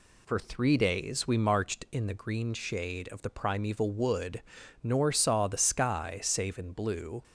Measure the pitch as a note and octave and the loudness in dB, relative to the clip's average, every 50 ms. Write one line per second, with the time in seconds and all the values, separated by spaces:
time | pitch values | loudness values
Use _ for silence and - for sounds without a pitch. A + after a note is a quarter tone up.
0 | - - - - - - A#2 - - - - - B2 C3+ D3 C3 A2+ F#2 F2+ F#2+ | -20 -20 -20 -20 -4 -2 -2 -2 -2 -4 -4 0 4 4 6 6 6 4 2 0
1 | F#2+ G#2 B2 - - - A#2+ A2+ G#2+ G#2 G#2 G2+ F#2+ - - - - _ - C3 | -2 -4 -4 -4 0 2 2 4 6 6 4 4 2 0 -4 -10 -8 _ -4 -4
2 | A2+ G2 G2 - - A2 G#2+ A2+ A#2 A#2 A2+ - - - A#2 F#2 F2 F2 F2+ F2+ | -2 -2 -4 -6 -4 -4 -4 -2 -2 -4 -4 -4 -4 -4 -4 -4 -4 -4 -6 -8
3 | F2+ - - - - G#2 - - - G#2 G2 G2+ G#2 G#2 G#2 - A2 G#2+ G2+ G#2+ | -8 -10 -12 -8 -8 -8 -6 -2 -2 0 0 0 0 -2 0 0 0 0 0 0
4 | B2 B2+ A2 F2 F2 F#2 F2 - - - - - - - - - - A#2 B2 C3+ | 2 2 2 0 -2 -6 -8 -10 -12 -14 -20 -20 -20 -20 -18 -8 -2 0 2 2
5 | D3 D3+ C#3+ - - C3+ A2+ G#2+ G#2 G2 G2+ - - - - - C3 B2 G2+ E2 | 2 2 2 2 4 4 4 4 2 2 2 2 0 2 2 2 0 0 0 -2
6 | D#2+ F2 F2+ G2+ - - - - F#2+ G2 F#2 - F2+ F2 F2+ - G#2 A2 G2 E2 | -4 -6 -8 -6 -2 -2 0 0 0 -2 -4 -6 -10 -8 -6 -4 -2 -2 -2 -2
7 | D#2+ E2 F#2+ A#2+ - - | -4 -8 -8 -10 -10 -12